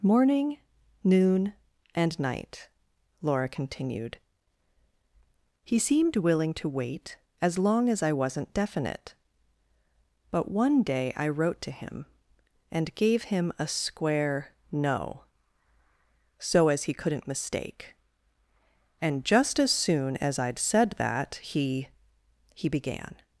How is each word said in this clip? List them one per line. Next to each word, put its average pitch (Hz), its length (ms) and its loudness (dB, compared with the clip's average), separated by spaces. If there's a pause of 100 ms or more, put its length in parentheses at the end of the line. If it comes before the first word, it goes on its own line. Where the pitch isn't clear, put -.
"Morning, 277 540 4 (460)
noon, 185 500 4 (400)
and 165 260 0
night," - 500 -6 (520)
Laura 135 260 0
continued. 120 680 -8 (1500)
"He - 140 0
seemed 311 400 2
willing 160 380 2
to - 120 -6
wait 135 500 -6 (220)
as 175 200 0
long 220 280 2
as 226 140 0
I 156 100 2
wasn't 135 400 -2
definite; - 640 -4 (1160)
but - 180 -2
one 254 320 2
day 131 340 -2
I 147 120 -4
wrote 151 340 -2
to - 100 -10
him - 360 -12 (640)
and 160 240 -4
gave 226 300 2
him 175 340 -2
a 151 80 -4
square 147 880 -4 (160)
'No,' 139 540 -4 (1120)
so 165 300 4
as 143 160 0
he 143 100 -4
couldn't - 320 -4
mistake, - 680 -8 (1040)
and 143 240 -2
just 254 360 4
as 277 100 4
soon 135 480 0
as 143 220 -2
I'd 123 180 -2
said 220 400 2
that 117 460 -2
he 135 460 -4 (680)
he 165 140 -4
began. - 520 -6 (180)